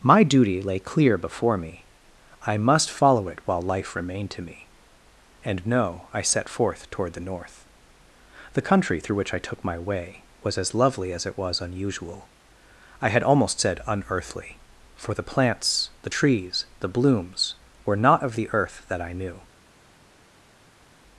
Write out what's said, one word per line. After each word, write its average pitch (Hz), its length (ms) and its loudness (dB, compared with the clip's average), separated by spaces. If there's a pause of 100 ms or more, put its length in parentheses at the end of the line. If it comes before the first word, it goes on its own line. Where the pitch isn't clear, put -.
My 208 200 8
duty 120 400 4
lay 95 160 -2
clear 131 360 2
before 95 420 0
me; 82 280 -10 (640)
I 107 100 0
must 131 320 4
follow 127 380 4
it 82 180 -10
while 90 160 0
life 95 340 -4
remained 90 360 -6
to - 100 -10
me, - 300 -16 (760)
and 95 180 -4
no 104 480 -2
I 104 120 -4
set - 260 -2
forth - 400 -2
toward 87 240 -6
the 87 140 -10
north. - 380 -12 (880)
The 131 100 -2
country 180 360 2
through 101 180 -2
which 98 140 -2
I 92 140 -6
took - 180 -10
my 87 140 -4
way 90 480 -8 (160)
was 101 160 -4
as 92 160 -4
lovely 110 400 0
as 87 140 -6
it 92 100 -8
was 92 240 -4
unusual 92 720 -8 (680)
I 131 100 0
had 117 120 4
almost 131 380 4
said 95 260 0
unearthly, - 760 -6 (360)
for - 180 -8
the - 80 -4
plants, - 680 0 (100)
the - 80 -6
trees, 107 580 0 (140)
the 98 80 -4
blooms 107 680 0 (280)
were 104 140 0
not 139 260 4
of 117 120 -4
the 113 160 -4
earth - 360 -2
that 87 140 -6
I 87 100 -8
knew. 92 300 -8 (1800)